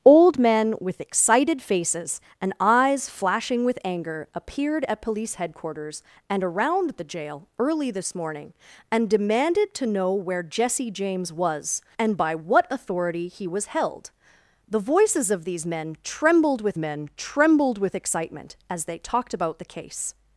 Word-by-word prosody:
Old 310 +2 +10
men 220 -2 +4
with 185 0 -5
excited 265 +6 +4
faces 170 - -1 0.2
and 190 +1 -3
eyes 260 +4 +5
flashing 225 +5 -1
with 250 0 +1
anger 165 -4 -6
appeared 290 - -3
at 215 -2 -4
police 220 -1 -4
headquarters 155 -3 -8 0.3
and 200 -1 -1
around 270 - 0
the 175 - -8
jail 150 +1 -10
early 285 +1 0
this 190 -5 -5
morning 155 -2 -8 0.4
and 225 0 +2
demanded 260 - +2
to 265 - -3
know 195 -5 0
where 185 -2 -2
Jesse 235 - -1
James 190 -3 -4
was 160 -2 -2 0.2
and 220 -2 +1
by 160 - +1
what 165 - +3
authority 180 -9 -3
he 180 +1 -10
was 200 +5 -3
held. 320 +9 -3 0.6
The 220 0 0
voices 330 - +3
of 195 -6 -1
these 175 -2 -5
men 160 -2 -6
trembled 310 -5 +3
with 205 -6 -2
men 150 -2 -6
trembled 290 -5 +4
with 195 -1 -2
excitement 165 -5 -4 0.2
as 175 -4 -3
they 170 0 -8
talked 240 +1 -3
about 165 -4 -3
the - - -12
case. - - -8
200 Hz, 155 wpm, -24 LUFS, 170-255 Hz, 0.6 s, Old